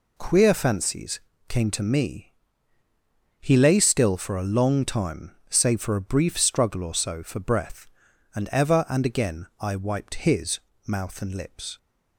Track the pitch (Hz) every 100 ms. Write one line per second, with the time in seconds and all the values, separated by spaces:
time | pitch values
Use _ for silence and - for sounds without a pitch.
0 | _ _ - 175 214 180 135 98 - -
1 | - - _ _ _ 120 110 - 104 139
2 | 107 65 - _ _ _ _ _ _ _
3 | _ _ _ _ - 131 139 202 - -
4 | 113 92 - 98 95 110 127 139 127 120
5 | 92 78 - _ _ - 123 113 - 101
6 | 95 135 170 - - - 113 92 85 -
7 | - 82 82 110 92 113 78 - - _
8 | _ _ _ 113 104 131 147 165 156 131
9 | 131 123 101 82 85 _ 104 98 98 101
10 | - - 175 107 82 - _ _ - 101
11 | 92 - 98 95 82 - - - _ _
12 | _